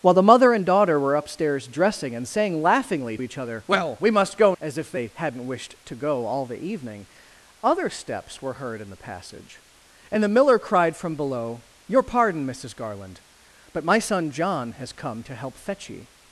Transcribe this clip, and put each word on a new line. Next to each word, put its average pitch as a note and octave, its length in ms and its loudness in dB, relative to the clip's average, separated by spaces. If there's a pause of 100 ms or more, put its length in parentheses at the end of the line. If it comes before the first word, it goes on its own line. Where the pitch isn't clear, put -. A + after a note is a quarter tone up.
While F3+ 140 6
the F#3 80 8
mother A#3+ 280 8
and G#3+ 140 0
daughter F3+ 340 4
were C#3 160 2
upstairs D3 520 -2
dressing, D3 480 -2
and B2 120 -6
saying G3 340 -2
laughingly D#3+ 600 0
each B2 160 -8
other, A#2 300 -8
'Well, F3 340 0
we G#3 100 4
must G3 260 2
go,' G3+ 220 6
as D3 180 -8
if D#3 140 -8
they A#2+ 240 -6
hadn't B2+ 320 -6
wished - 380 -10
to - 100 -14
go B2+ 300 -2
all B2+ 200 -4
the A#2+ 140 -10
evening, B2 480 -10 (560)
other E4 260 0
steps - 520 -10
were C3 140 -6
heard A#2 260 -8
in G2+ 80 -14
the F#2+ 80 -16
passage; - 640 -16 (500)
and G#3+ 100 0
the G#3 80 2
miller B3 300 6
cried E3+ 380 2
from E3 180 -6
below, A#2+ 480 -6 (240)
'Your A#3+ 160 4
pardon, A3 420 0
Missus B2+ 280 -10
Garland; G2 480 -12 (500)
but D#3 140 -6
my F#3 120 4
son F#3 320 -2
John C#3 440 -4
has B2 180 -12
come A#2 320 -10
to C3+ 120 -12
help B2 200 -10
fetch - 340 -12
ye. - 200 -16 (220)